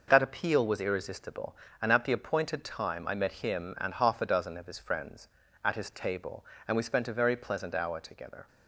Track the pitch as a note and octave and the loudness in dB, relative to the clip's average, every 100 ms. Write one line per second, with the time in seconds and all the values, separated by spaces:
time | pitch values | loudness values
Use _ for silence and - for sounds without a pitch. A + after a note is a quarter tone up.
0 | - C3+ C3 - F3 D3 A2 G2+ G2 G2 | 8 6 6 -4 2 4 4 0 0 0
1 | F#2 F#2 - - E2+ - - - A2 A#2 | -2 -10 -10 -10 -10 -12 -20 -4 4 4
2 | A#2+ A#2 - D#3 D#3 D3 - - G2 E2+ | 4 -2 0 0 0 -6 -8 -4 -2 -2
3 | E2+ G2 G2 - A#2+ F#2 F2 - F#2+ - | -4 0 -2 0 -2 -2 -4 -6 -6 4
4 | A#2+ A2+ F#2+ F#2 F2 E2+ F2+ - - E2 | 2 4 2 2 2 -10 -10 -14 -4 -4
5 | C#2+ - - _ _ _ G#2+ A2 F#2+ - | -4 -14 -20 _ _ _ -4 -2 -8 -4
6 | G2+ F#2 D2+ - - - - A2+ A#2 B2+ | -4 -4 -8 -12 -16 -16 -2 -2 0 -2
7 | A#2+ A2+ A#2+ A#2+ - G2 F2+ F2+ E2+ E2 | 0 2 2 2 -4 -6 -2 -4 -2 -6
8 | - - - - - _ | -10 -16 -14 -16 -20 _